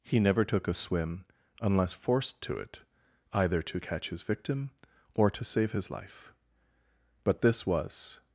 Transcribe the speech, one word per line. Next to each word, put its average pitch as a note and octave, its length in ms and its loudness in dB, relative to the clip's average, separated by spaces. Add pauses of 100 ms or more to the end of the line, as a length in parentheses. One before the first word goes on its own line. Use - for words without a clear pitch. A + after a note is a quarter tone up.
He B2 160 2
never G2+ 240 6
took G2+ 240 0
a F2+ 60 0
swim E2+ 520 -4 (360)
unless F#2+ 320 2
forced - 480 -2
to - 160 -6
it - 240 -12 (520)
either F2+ 280 2
to - 180 -6
catch - 320 -6
his E2 140 -8
victim C#3 480 -4 (440)
or G#2 160 6
to - 120 -8
save A2 280 0
his G2+ 200 -4
life. - 420 -14 (920)
But - 180 2
this A#2 240 2
was - 540 -2 (140)